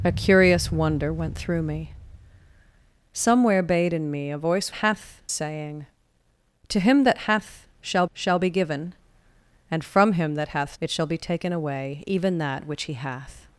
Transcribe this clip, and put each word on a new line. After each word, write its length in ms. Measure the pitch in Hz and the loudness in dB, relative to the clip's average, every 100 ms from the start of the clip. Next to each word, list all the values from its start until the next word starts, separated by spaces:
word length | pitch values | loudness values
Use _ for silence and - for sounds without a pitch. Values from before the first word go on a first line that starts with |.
A 80 | 175 | 0
curious 600 | 180 - 190 185 175 - | 0 4 6 8 4 0
wonder 420 | 160 156 151 147 | 0 0 0 -2
went 220 | 160 160 | -4 -6
through 260 | - - 170 | -6 -4 -2
me. 320 | 160 151 160 - - - - - _ - _ _ _ _ _ | -2 -6 -10 -16 -20 -20 -20 -20 _ -20 _ _ _ _ _
Somewhere 480 | - 233 247 240 190 | -2 4 4 6 4
bade 320 | 170 175 175 | 2 2 2
in 160 | 165 151 | 0 -2
me 220 | 147 143 | -4 -6
a 60 | 147 | -4
voice 360 | 160 185 - | 0 0 -2
hath 460 | - 214 202 - - - | -2 -2 -2 -8 -20 -10
saying, 560 | - 151 156 151 151 143 _ _ _ _ _ _ _ _ | -8 -6 -8 -10 -12 -14 _ _ _ _ _ _ _ _
"To 100 | 208 | 2
him 240 | 190 277 | 4 6
that 140 | 254 - | 6 2
hath 460 | - 214 - - - _ | 0 -2 -2 -20 -20 _
shall 240 | - 190 180 | -2 0 0
shall 240 | - - 180 | -2 0 2
be 140 | 180 | 2
given, 440 | 180 165 143 170 - _ _ _ _ _ _ _ | 0 -2 -4 -8 -12 _ _ _ _ _ _ _
and 120 | 160 | -6
from 320 | - 196 214 | 2 4 4
him 200 | 175 160 | 4 0
that 160 | 151 151 | -2 -2
hath 280 | 151 143 - | -2 -4 -6
it 120 | 160 | -6
shall 160 | - 156 | -2 -2
be 100 | 165 | -4
taken 340 | - 170 180 | -4 -4 -2
away 520 | 175 151 135 135 143 185 | -2 -4 -4 -6 -10 -4
even 320 | 190 185 175 | 0 0 0
that 280 | 147 135 147 | -2 -4 -8
which 180 | 147 | -8
he 100 | - | -8
hath." 540 | 131 135 127 135 - - | -8 -8 -10 -14 -20 -20